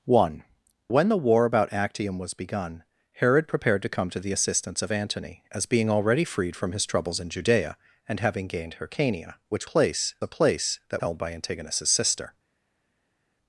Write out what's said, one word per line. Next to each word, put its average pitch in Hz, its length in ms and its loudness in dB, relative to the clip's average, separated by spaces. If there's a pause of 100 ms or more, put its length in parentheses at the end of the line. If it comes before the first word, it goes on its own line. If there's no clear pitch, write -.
One, 90 380 4 (440)
When 151 220 4
the 226 80 4
war 117 280 4
about 113 280 2
Actium 101 440 -2
was 90 160 -8
begun, 87 520 -6 (320)
Herod 135 320 4
prepared 101 340 2
to 117 60 -4
come 90 220 -2
to 92 100 -6
the 98 100 -6
assistance - 520 -2
of 95 100 -4
Antony, 101 580 -6
as 104 140 -4
being 110 240 2
already 110 360 2
freed 87 300 -2
from 90 180 -4
his 98 120 -2
troubles 85 340 -2
in 87 120 -6
Judea, 92 480 0 (280)
and 101 140 -4
having 101 260 -2
gained 82 280 -6
Hyrcania, 92 600 -4 (120)
which - 180 -4
place - 580 0
a 101 60 -6
place - 500 0 (100)
that - 140 -4
held 85 200 -4
by 85 160 -6
Antigonus's 80 560 -6
sister. - 440 -2 (1160)